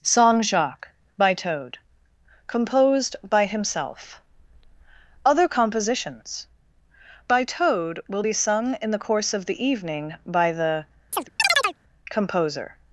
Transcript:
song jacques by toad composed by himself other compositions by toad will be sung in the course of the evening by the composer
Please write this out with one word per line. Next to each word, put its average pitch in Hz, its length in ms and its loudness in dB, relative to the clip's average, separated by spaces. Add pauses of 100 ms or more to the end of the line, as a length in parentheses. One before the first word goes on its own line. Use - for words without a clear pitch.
song 233 380 6
jacques 170 480 0 (300)
by 190 160 4
toad 147 420 -8 (720)
composed 262 760 2
by 208 220 2
himself - 760 -6 (1040)
other 302 240 4
compositions 214 1000 -4 (800)
by 247 160 2
toad 190 640 -2
will 196 160 -4
be 214 100 0
sung 220 440 0
in 220 160 -4
the 208 60 0
course 214 360 0
of 190 120 -4
the - 160 -4
evening 160 540 -4 (100)
by 170 280 2
the 160 320 -2 (1200)
composer 160 640 -2 (160)